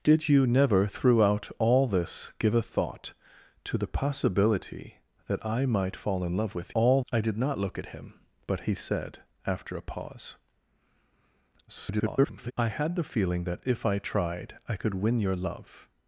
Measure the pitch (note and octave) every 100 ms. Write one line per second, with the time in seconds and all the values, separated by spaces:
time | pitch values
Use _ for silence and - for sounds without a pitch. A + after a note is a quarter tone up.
0 | - D#3 - C#3+ B2+ B2 C#3 G2 G2+ -
1 | B2+ A#2 G#2 G#2 - - A2+ B2+ C3 F#2+
2 | E2+ - - _ A2 A#2 - - E2+ -
3 | - - _ - - _ - G#2+ G#2 -
4 | C#3 C#3+ B2 F#2 G#2+ G2 - E2 G#2 _
5 | _ _ - G2+ A2 A2+ C3+ G#2+ F#2 -
6 | G#2+ F#2 F2+ F2+ A2 - - A2+ A#2 C3+
7 | B2+ A#2 A2 G#2 C3+ A2 G2 - - E2
8 | F#2+ - _ _ - F#2+ - G2 - F#2+
9 | - - _ _ - F#2 - F2 - -
10 | - A#2 - - _ _ _ _ _ _
11 | _ _ _ _ _ _ _ - - G2+
12 | G#2 G2 C#3 - A#2+ - A2+ - D#3 F3
13 | D#3 A2+ F2+ F2 F2 F2 - A#2+ A2 G2+
14 | - G#2 F2 F2 G#2 - - G#2 A2 F#2+
15 | G#2+ A#2+ G2 F#2 F2+ - - - - _